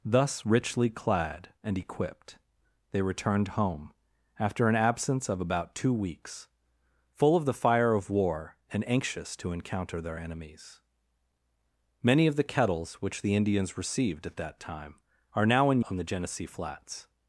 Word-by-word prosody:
Thus 130 +4 +2
richly 120 +2 +3
clad 90 -6 -2
and 100 -3 -2
equipped, 90 - -8 0.5
they 100 - 0
returned 100 +1 0
home, 90 -8 -3 0.5
after 110 +2 +2
an 110 - +5
absence 120 +4 +2
of 100 -2 -1
about 85 -1 -3
two 130 -2 +1
weeks, 95 - -6 0.7
full 150 +3 +5
of 175 -4 +2
the 130 - +2
fire 120 -1 +4
of 100 -3 -1
war, 90 -6 -1 0.2
and 105 +3 -2
anxious 125 +3 -1
to 90 - -6
encounter 85 0 -6
their 85 -1 -7
enemies. 80 -2 -13 1.2
Many 145 +7 +6
of 155 -1 +1
the 145 - +3
kettles 95 - 0
which 100 - -6
the 100 -1 +1
Indians 100 -3 +1
received - - -2
at - - -10
that - - -8
time - - -12 0.4
are 105 - +3
now 130 +5 +6
in 130 -3 +5
on 95 -5 -3
the 90 - -3
Genesee 90 0 -5
Flats. - - -10
105 Hz, 155 wpm, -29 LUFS, 90-120 Hz, 1.2 s, Many